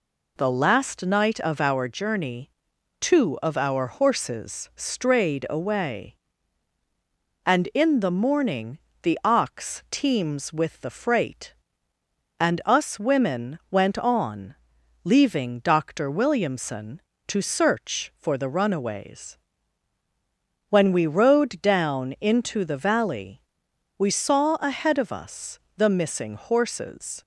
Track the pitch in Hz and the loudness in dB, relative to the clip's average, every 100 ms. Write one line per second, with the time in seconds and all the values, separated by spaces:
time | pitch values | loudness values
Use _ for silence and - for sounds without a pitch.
0 | _ _ _ - 131 127 156 247 269 - | _ _ _ -2 -2 2 2 2 0 -6
1 | 180 202 214 220 160 151 143 135 127 - | -2 0 0 -2 -4 -2 0 0 -4 -6
2 | 208 214 143 120 135 _ _ _ _ _ | -4 -4 -6 -8 -14 _ _ _ _ _
3 | - 359 196 123 160 143 139 135 127 - | 4 4 4 0 -2 0 -2 -2 -4 2
4 | 277 - - 117 - - - - - - | 2 2 -4 -8 -10 -14 -16 -12 -10 -4
5 | 247 247 180 139 - 156 185 208 160 104 | 0 2 2 -2 -4 -4 -2 -4 -4 -6
6 | 101 _ _ _ _ _ _ _ _ _ | -12 _ _ _ _ _ _ _ _ _
7 | _ _ _ _ - 185 175 262 320 277 | _ _ _ _ 2 2 2 2 2 2
8 | 190 180 247 294 254 127 110 143 _ _ | 2 0 0 0 0 -4 -8 -14 _ _
9 | 175 156 208 226 - - - - _ - | -2 0 2 2 0 -6 -14 -14 _ -4
10 | 277 240 160 143 - 156 160 - 127 - | 0 0 0 -4 -6 -4 -4 -4 -12 -6
11 | - 233 117 - - _ _ _ _ _ | -2 0 -2 -8 -20 _ _ _ _ _
12 | _ _ _ _ 170 170 - 262 - - | _ _ _ _ 0 0 2 2 2 -6
13 | 208 277 208 123 120 151 _ 190 190 - | 0 2 2 -2 -8 -12 _ 2 2 0
14 | 247 240 123 104 98 - _ _ _ _ | 0 0 -2 -6 -12 -18 _ _ _ _
15 | 175 269 269 160 123 120 - 156 - - | 2 4 4 0 -6 -4 2 2 2 -6
16 | 143 151 269 277 156 127 - 110 107 135 | -4 0 0 0 -2 -4 -8 -10 -10 -14
17 | _ _ - 202 - - 320 - - - | _ _ -6 -4 -4 0 0 0 -6 -10
18 | - _ - 135 135 160 208 175 117 101 | -10 _ -4 -2 -2 -2 -2 -2 -4 -8
19 | - - - - _ _ _ _ _ _ | -12 -18 -20 -20 _ _ _ _ _ _
20 | _ _ _ _ _ _ _ 202 196 180 | _ _ _ _ _ _ _ 6 6 4
21 | 160 156 247 294 285 175 202 190 156 135 | 2 4 6 6 4 0 2 4 2 0
22 | 127 - 208 240 - 214 165 139 190 226 | -4 -2 2 2 0 -4 -2 0 0 2
23 | 220 117 95 107 _ _ _ _ _ _ | 0 -4 -8 -14 _ _ _ _ _ _
24 | 196 - - 277 302 320 285 262 311 294 | -2 0 2 2 2 0 -2 0 0 0
25 | 233 95 80 - - - _ - 214 185 | -2 -8 -12 -16 -16 -18 _ 0 2 2
26 | 160 - 110 104 - 233 240 - 110 - | 0 -4 -8 -8 -2 0 0 -6 -10 -10
27 | - - | -14 -12